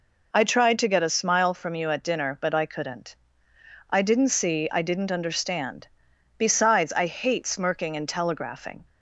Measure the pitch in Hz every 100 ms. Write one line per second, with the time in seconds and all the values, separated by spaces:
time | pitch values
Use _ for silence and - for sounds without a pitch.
0 | _ _ _ 202 220 247 233 233 226 190
1 | 165 - 180 180 180 180 175 165 160 143
2 | - 165 139 139 156 156 156 - 135 123
3 | - - _ _ _ _ - - - 190
4 | 202 233 269 - 180 160 156 180 170 180
5 | 196 180 170 - - 175 127 - - _
6 | _ _ _ _ 220 - 220 214 160 -
7 | 175 - 254 226 - - 180 170 165 156
8 | 151 180 170 160 127 127 - - - _